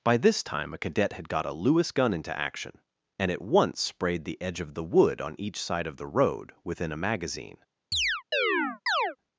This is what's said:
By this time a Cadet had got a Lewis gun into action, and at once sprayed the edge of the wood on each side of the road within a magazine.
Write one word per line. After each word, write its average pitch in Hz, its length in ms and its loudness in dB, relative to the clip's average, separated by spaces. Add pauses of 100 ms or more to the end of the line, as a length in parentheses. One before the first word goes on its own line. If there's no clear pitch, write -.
By 120 140 6
this 196 240 4
time 76 320 -4
a - 60 -10
Cadet 101 340 0
had 80 160 -12
got 78 160 0
a 71 80 -4
Lewis 135 380 2
gun 127 200 4
into 78 240 -2
action, - 440 -6 (400)
and 95 100 2
at 87 120 -2
once 123 380 2
sprayed 87 460 -2
the - 160 -6
edge 87 180 -4
of 76 140 -8
the 82 100 -6
wood 85 380 4
on 73 160 -6
each 104 240 -8
side 85 240 -2
of 76 120 -6
the 71 100 -8
road 76 460 0 (100)
within 85 280 -4
a 76 60 -4
magazine. 82 600 -6 (1800)